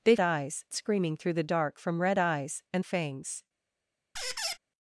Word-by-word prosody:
They 225 Hz, +1 st, +10 dB
eyes 155 Hz, -5 st, +1 dB
screaming 180 Hz, -7 st, +1 dB
through 175 Hz, +2 st, -1 dB
the 165 Hz, -, +2 dB
dark 155 Hz, -2 st, 0 dB
from 175 Hz, -1 st, -2 dB
red 190 Hz, +2 st, +4 dB
eyes 155 Hz, -5 st, +1 dB
and 185 Hz, 0 st, +1 dB
fangs. 155 Hz, -8 st, -4 dB
170 Hz, 135 wpm, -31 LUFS, 155-185 Hz, -, They